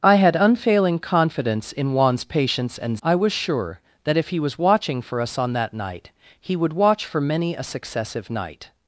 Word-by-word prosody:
I 195 +1 +9
had 180 -4 +6
unfailing 205 -3 +4
confidence 150 - 0
in 135 -1 -3
Juan's 130 -2 +3
patience 130 -5 -1
and. 115 -2 -4
I 170 +1 +3
was 210 +3 +2
sure 120 - -3 0.2
that 150 +2 +1
if 165 - 0
he 175 - -3
was 145 -5 -3
watching 180 - +2
for 120 0 -5
us 120 +2 -5
on 125 -1 -1
that 115 -3 -2
night, 95 -5 -9 0.3
he 185 - -4
would 165 -2 -1
watch 210 +3 +3
for 155 - -3
many 165 +4 -1
a 130 - -7
successive 115 -5 -7
night. 110 -6 -8
150 Hz, 195 wpm, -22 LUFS, 120-175 Hz, 0.3 s, I